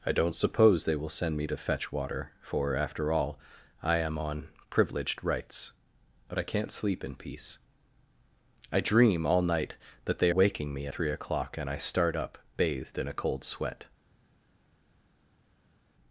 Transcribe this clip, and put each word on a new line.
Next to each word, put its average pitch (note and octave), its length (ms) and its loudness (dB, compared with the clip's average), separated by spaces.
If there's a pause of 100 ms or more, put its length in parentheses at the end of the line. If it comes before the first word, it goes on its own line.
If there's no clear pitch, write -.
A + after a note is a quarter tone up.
I - 80 -2
don't E2+ 240 2
suppose G2+ 500 6
they D#2+ 100 2
will D2+ 140 -4
send D#2+ 280 0
me D2 100 0
to D2+ 100 -4
fetch - 340 -4
water, C#2 480 -4
for, C#2+ 360 -2
after D2+ 360 -2
all, D2 260 0 (460)
I E2+ 140 2
am D#2+ 200 0
on D2+ 300 -4 (240)
"privileged - 520 0
rights," - 500 -4 (540)
but - 120 -4
I F2 40 -2
can't - 280 -2
sleep G2 320 -2
in C2+ 100 -8
peace: - 460 -8 (1120)
I F2+ 80 2
dream G2 480 4
all F2+ 160 4
night E2 340 0 (280)
that - 120 -2
they F2 140 4
waking E2+ 440 2
me C#2+ 180 -6
three D#2 200 -2
o'clock, - 480 -4
and D2 100 -4
I C#2+ 80 -4
start E2+ 400 0
up - 220 -4 (180)
bathed D2+ 420 -2
in D2 80 -2
a C#2+ 60 -6
cold C#2 320 -2
sweat. - 440 -4 (2250)